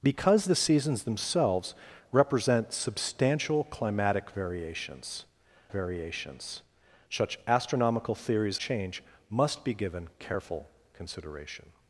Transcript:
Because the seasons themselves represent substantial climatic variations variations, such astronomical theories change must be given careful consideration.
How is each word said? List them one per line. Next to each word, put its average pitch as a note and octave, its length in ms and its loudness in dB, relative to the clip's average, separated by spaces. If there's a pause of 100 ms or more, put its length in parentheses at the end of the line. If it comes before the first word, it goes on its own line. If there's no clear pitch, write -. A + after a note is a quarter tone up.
Because F#3+ 420 4
the F3+ 100 4
seasons D3 480 2
themselves G#2+ 720 0 (360)
represent B2 640 4
substantial D3 920 0
climatic G2+ 640 0
variations F2 960 -8 (440)
variations, E2 920 -6 (460)
such - 380 -2
astronomical A#2 680 2
theories G#2+ 440 0
change G2 440 -4 (280)
must C3 340 0
be B2+ 100 0
given F2 360 -4 (100)
careful F#2 480 -6 (260)
consideration. D2+ 760 -12 (180)